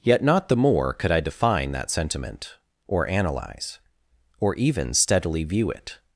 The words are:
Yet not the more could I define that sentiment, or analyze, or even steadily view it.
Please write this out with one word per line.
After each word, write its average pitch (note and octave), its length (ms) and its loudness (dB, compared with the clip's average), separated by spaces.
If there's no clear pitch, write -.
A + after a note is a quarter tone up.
Yet A#2+ 220 2
not D#3+ 260 2
the - 60 4
more G2+ 380 2
could - 180 -2
I E2 80 4
define D2+ 540 0
that C2+ 180 -6
sentiment, C#2 640 -6
or F2 200 0
analyze, F2+ 720 -4
or G2+ 160 2
even G#2+ 380 0
steadily E2 500 2
view F#2 260 0
it. - 320 -12